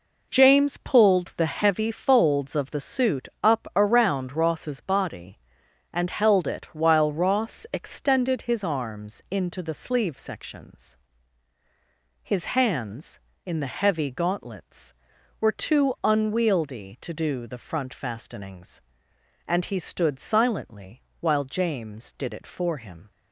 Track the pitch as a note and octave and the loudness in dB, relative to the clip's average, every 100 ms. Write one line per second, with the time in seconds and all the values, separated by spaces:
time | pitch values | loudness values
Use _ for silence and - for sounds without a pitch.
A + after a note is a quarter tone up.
0 | _ _ _ - C4 C#4 C#4+ - - B3 | _ _ _ 6 6 6 4 -2 4 6
1 | G#3 F#3 F3 - D#3+ - G3+ F#3 A3 - | 8 6 0 -2 -2 2 0 2 -4 -2
2 | - C4 D#3+ C#3+ C#3 D3+ C3+ D3 - - | 4 6 6 2 0 -2 -2 -6 -6 0
3 | B3 C#3 - _ G#3 A3+ - - G3+ A#3+ | 0 0 -6 _ 2 2 0 0 4 4
4 | G#3+ C#3 C3 C#3+ E3 E3 D#3+ C3+ - G3 | 4 0 -2 0 0 0 -6 -8 -2 0
5 | F3+ F2+ F2+ - _ _ _ _ _ F3 | 0 -6 -14 -20 _ _ _ _ _ -4
6 | F3 - A3 G3 D3 F#2 - D3+ D#3+ D#3 | -2 2 4 4 2 -6 -10 0 4 4
7 | D3+ D3+ F#3 G3+ A3+ - - F3 - - | 4 2 0 0 -2 -8 -6 -6 -6 -4
8 | - C4 B3 C4 - A#3 F3+ C#3 A#2 G#2+ | 2 2 2 -2 -2 -2 0 -2 -4 -8
9 | G#2 - _ G3 F3+ F#3 E3 D3+ - B3 | -10 -14 _ -2 -2 -4 -6 -6 -2 0
10 | G3+ C#3+ - A2+ - F2 - - - - | 0 -4 -10 -10 -10 -12 -16 -12 -12 -12
11 | _ _ _ _ _ _ _ _ _ _ | _ _ _ _ _ _ _ _ _ _
12 | _ _ _ F#3+ - B3+ B3 D3 G#2+ A2+ | _ _ _ -2 0 0 2 0 -4 -8
13 | - - _ _ - D#3+ C3+ - G3+ D#3+ | -10 -14 _ _ -4 -4 -4 0 0 2
14 | C#3+ B2 E3+ G3 A#2+ G2+ _ - - _ | -4 -2 -2 -2 -8 -14 _ -14 -14 _
15 | _ _ _ _ A3 - - D4 C#4 - | _ _ _ _ -2 0 0 4 2 2
16 | G#3+ G#3+ G#3+ A3 A3+ F#3 D3 B2 F#2+ G#2+ | 2 2 2 2 2 2 0 -6 -10 -12
17 | - D#3+ D#3+ C3 A#2 A#2+ - D#3 C3 - | -10 -4 -2 -2 -6 -10 -6 -4 -4 -6
18 | C3+ A2+ - A2 G2 F#2 F2 - _ _ | -6 -6 -8 -8 -8 -10 -12 -14 _ _
19 | _ _ _ _ - F3 - F#3+ - - | _ _ _ _ -4 -2 -2 -4 -4 0
20 | E3 C3+ - G#3+ B3 F#3 - G2+ F#2+ A#2 | -2 -2 0 2 2 -2 -8 -14 -16 -18
21 | _ _ E3 D3 C3+ - F3+ C#3 A2 G#2+ | _ _ 0 0 0 -2 -2 -2 -8 -10
22 | - - B2+ A2 - - F3 D3 G#2+ E2+ | -12 -6 -6 -6 -12 -4 -4 -4 -8 -16
23 | G#2 _ _ | -18 _ _